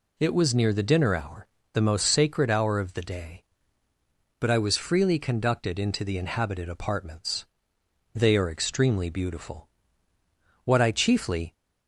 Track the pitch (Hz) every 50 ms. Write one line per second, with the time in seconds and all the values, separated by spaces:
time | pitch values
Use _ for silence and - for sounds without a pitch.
0 | _ _ _ _ 147 170 - 175 170 139 117 123 117 110 104 104 104 107 151 165
1 | 147 107 92 82 76 73 - - - _ _ _ _ _ _ - 107 107 107 98
2 | - - - - 151 151 151 - 143 113 107 110 110 107 104 104 101 92 - 92
3 | 90 - 92 87 85 82 85 95 _ _ _ _ _ _ _ _ _ _ _ _
4 | _ _ _ _ _ _ _ _ - 117 117 117 107 104 98 - - - 170 185
5 | 196 190 175 147 - - 123 110 110 120 117 - - 101 87 98 101 104 101 -
6 | 107 98 98 92 90 87 - 117 117 104 95 90 87 85 85 - - - 104 92
7 | 82 80 80 82 _ - - - - _ _ _ _ _ _ _ _ _ _ _
8 | _ _ _ 110 117 113 107 104 92 85 80 - - - - - 131 131 110 95
9 | 90 85 80 92 92 90 87 82 - - 80 78 - _ _ _ _ _ _ _
10 | _ _ _ _ _ _ _ _ _ _ _ _ _ - 127 120 120 117 107 -
11 | - - 247 233 - - 90 82 82 82 _ _ _ _ _ _ _